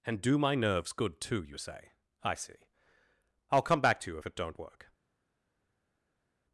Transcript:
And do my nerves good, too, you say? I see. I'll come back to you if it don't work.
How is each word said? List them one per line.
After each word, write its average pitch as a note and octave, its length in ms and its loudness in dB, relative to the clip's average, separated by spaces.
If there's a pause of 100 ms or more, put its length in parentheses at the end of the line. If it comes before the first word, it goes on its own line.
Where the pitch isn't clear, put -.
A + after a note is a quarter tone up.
And A#2 160 -2
do B2+ 160 4
my C#3+ 180 4
nerves G#2 380 2
good, F#2+ 280 -2
too, G#2 220 -2
you C#2+ 160 -12
say? - 340 -14 (320)
I F2+ 120 -2
see. - 340 -14 (840)
I'll C#3 120 6
come D#3 180 2
back B2 200 4
to F#2 100 -8
you D#2 80 -8
if D2+ 100 -10
it - 100 -8
don't E2 240 -6
work. - 300 -14 (1700)